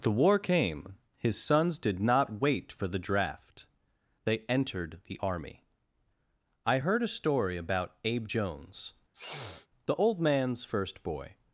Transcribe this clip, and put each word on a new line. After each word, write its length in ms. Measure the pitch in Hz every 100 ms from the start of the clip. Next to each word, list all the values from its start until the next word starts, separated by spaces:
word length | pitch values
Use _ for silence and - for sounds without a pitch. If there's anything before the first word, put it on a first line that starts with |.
The 100 | 120
war 280 | 107 170 202
came. 580 | 202 180 98 73 - 95 _
His 240 | _ 117 107
sons 380 | - 151 170 151
did 220 | 110 92
not 420 | 110 127 135 104
wait 300 | 139 110 -
for 160 | - 95
the 100 | 95
draft. 680 | 87 98 87 - _ - - _ _ _ _ _
They 140 | - 110 -
entered 500 | 131 131 95 82 87
the 160 | - 92
army. 440 | 98 87 69 - _ _ _ _ _ _ _ _ _ _
I 140 | 113 131
heard 240 | 143 226
a 60 | 233
story 500 | - 156 139 95 90
about 380 | 85 95 92 _
Abe 260 | 113 120 110
Jones, 680 | 117 98 71 69 - - _ _ _ - 147 113 - _ _ -
the 100 | 147
old 240 | 214 190
man's 440 | 160 139 127 117
first 380 | - 107 95 -
boy. 340 | 90 73 71 - _